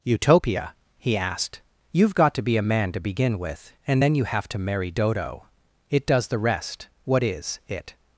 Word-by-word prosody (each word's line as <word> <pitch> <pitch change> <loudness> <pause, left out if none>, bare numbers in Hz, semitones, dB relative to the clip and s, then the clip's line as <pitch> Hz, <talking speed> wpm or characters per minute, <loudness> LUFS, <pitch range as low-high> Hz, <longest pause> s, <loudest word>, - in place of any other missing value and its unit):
"Utopia?" 140 +9 +3 0.2
he - - 0
asked. - - -3 0.3
"You've 200 +4 +4
got 155 -4 +5
to - - -3
be 120 -2 +1
a 110 - 0
man 110 -3 +1
to - - -5
begin 110 +3 -1
with 90 - -9
and 135 -1 +3
then 145 +2 +4
you 135 - +2
have 105 -2 -3
to - - -6
marry 95 -2 -3
Dodo. 105 -1 -2 0.4
It 140 -1 +1
does 130 -6 +2
the 120 - -2
rest." 115 +1 -2 0.2
"What 130 -1 +2
is 115 - -4
It?" - - -10
115 Hz, 190 wpm, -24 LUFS, 105-140 Hz, 0.4 s, got